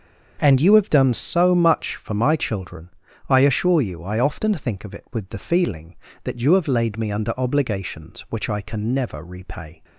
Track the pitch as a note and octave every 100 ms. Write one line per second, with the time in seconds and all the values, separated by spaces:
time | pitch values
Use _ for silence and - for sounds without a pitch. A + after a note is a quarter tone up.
0 | _ _ _ - D3 C3 E3+ G#3+ - C#3+
1 | C3+ A#2+ - E3+ F3+ F3+ E3+ - - -
2 | - G#2 B2 D#3 - G2+ F2+ E2 E2 -
3 | _ - - C3 C#3 - F3+ E3+ G#2 E2
4 | F2 A2 C#3 - G#3+ F#3 B2 G2+ G2 F#2+
5 | _ A#2 F#2+ G2+ - F3 D3+ D#2+ E2 -
6 | - - - B2+ B2 F#3 D3+ B2 A#2 G#2+
7 | A2 G#2 G#2+ A#2+ B2+ C#3+ C3 G2 F#2+ -
8 | D#2 - - A2 - G#2 - G#2+ G#2+ C3+
9 | A#2+ D2+ E2 F2+ F2+ F#2 D#2+ F2 -